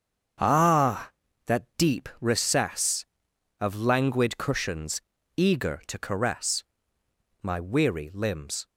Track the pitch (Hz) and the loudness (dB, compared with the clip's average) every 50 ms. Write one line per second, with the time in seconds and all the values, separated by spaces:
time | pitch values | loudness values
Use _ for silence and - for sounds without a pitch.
0 | _ _ _ _ _ _ _ - - 107 139 156 165 170 165 151 139 127 107 - | _ _ _ _ _ _ _ -2 2 4 6 6 6 6 6 6 4 2 0 -2
1 | - - _ _ _ _ _ _ _ - 117 120 - _ _ - 175 160 123 - | -10 -14 _ _ _ _ _ _ _ -2 -2 -2 -2 _ _ 2 2 2 2 0
2 | _ - - - 120 117 113 - - - - 143 113 87 - - - - - - | _ -14 -14 -4 -2 0 0 0 0 2 2 0 0 0 -4 -4 -2 -2 -2 -4
3 | - _ _ _ _ _ _ _ _ _ _ _ 104 104 98 104 110 120 123 131 | -6 _ _ _ _ _ _ _ _ _ _ _ -4 -4 -2 0 0 2 2 2
4 | 135 135 127 127 123 117 - - - - 131 - - - 85 78 78 78 - - | 2 0 2 2 0 0 0 -4 -2 -2 -2 -2 -4 -4 -6 -6 -8 -8 -8 -8
5 | _ _ _ _ _ _ _ - 180 196 185 127 101 82 71 71 - - - - | _ _ _ _ _ _ _ 2 2 2 2 2 0 -4 -4 -6 -10 -12 -12 -10
6 | - - 101 95 117 117 - - - - - - _ _ _ _ _ _ _ _ | -6 -4 -2 -2 0 -2 -2 -4 -4 -4 -4 -4 _ _ _ _ _ _ _ _
7 | _ _ _ _ _ _ _ _ - 95 87 87 85 92 110 147 160 127 87 78 | _ _ _ _ _ _ _ _ -6 -4 -4 -4 -4 -2 0 2 2 2 0 -2
8 | 76 76 92 98 107 110 90 78 71 69 - - - _ _ | -8 -8 -8 -4 -4 -4 -4 -4 -8 -10 -10 -10 -10 _ _